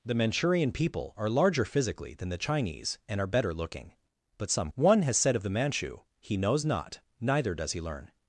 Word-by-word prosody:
The 120 - -3
Manchurian 140 +7 +2
people 160 +6 -3
are 105 0 -2
larger 180 - +4
physically 140 -2 -3
than 90 - -8
the 90 - -4
Chinese 120 - -2
and 100 -2 -3
are 95 - -1
better 125 -3 +1
looking. 80 0 -9 0.5
But - - -6
some 75 - 0
one 195 +7 +6
has 125 -7 0
said 130 +6 +5
of 115 - -2
the 105 - -3
Manchu, 130 +8 -2 0.2
"he 105 - -4
knows 120 +11 +1
not, 155 - -3 0.2
neither 135 -2 +1
does 80 - -3
he 85 - -7
learn." 80 -4 -9
115 Hz, 205 wpm, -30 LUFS, 95-150 Hz, 0.5 s, one